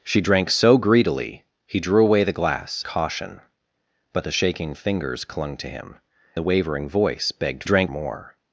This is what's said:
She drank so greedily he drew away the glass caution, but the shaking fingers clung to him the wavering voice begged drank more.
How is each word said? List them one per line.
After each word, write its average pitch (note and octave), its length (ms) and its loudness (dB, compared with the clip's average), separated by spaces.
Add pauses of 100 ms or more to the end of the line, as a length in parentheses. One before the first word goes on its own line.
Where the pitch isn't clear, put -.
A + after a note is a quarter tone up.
She - 180 0
drank F#2+ 280 2
so A#2+ 280 6
greedily A2 640 2 (220)
he - 140 -4
drew G2 240 4
away G#2 200 4
the F#2 100 0
glass E2 500 -4
caution, - 580 -6 (720)
but F2+ 120 -4
the D#2 80 -6
shaking E2 420 -2
fingers D2 500 -4
clung D2 340 -8
to - 100 -12
him - 280 -14 (400)
the E2 60 -4
wavering D#2+ 460 0
voice F#2 440 0
begged C2+ 320 -6
drank F#2+ 280 2
more. C#2 480 -8 (180)